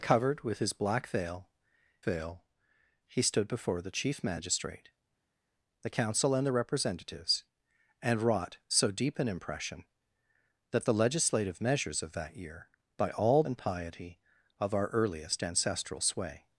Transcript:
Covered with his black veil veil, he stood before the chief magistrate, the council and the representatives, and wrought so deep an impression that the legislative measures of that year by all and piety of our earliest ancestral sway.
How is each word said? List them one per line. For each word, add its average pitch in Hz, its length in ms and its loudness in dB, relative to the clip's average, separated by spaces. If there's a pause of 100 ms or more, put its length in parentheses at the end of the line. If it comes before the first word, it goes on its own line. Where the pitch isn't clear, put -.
Covered 131 420 2
with 110 140 -2
his 107 160 0
black 104 340 0
veil 92 400 -4 (520)
veil, 85 420 -4 (640)
he - 160 -2
stood 104 240 2
before 98 340 -2
the 92 100 -8
chief - 320 -2
magistrate, 85 680 -4 (920)
the 117 80 -4
council 127 460 2
and 131 100 2
the 135 80 2
representatives, 117 920 -2 (560)
and 117 200 2
wrought 107 380 0 (100)
so - 220 4
deep 123 280 -2
an 123 80 0
impression 78 580 -6 (840)
that 117 160 2
the 123 80 6
legislative 110 680 2
measures 117 440 0
of 80 100 -10
that 80 240 -6
year 82 320 -12 (280)
by 95 140 2
all 127 320 6
and 135 160 -2
piety 87 600 -6 (420)
of 104 140 0
our 101 140 2
earliest 87 540 0
ancestral - 600 -2
sway. 80 420 -4 (140)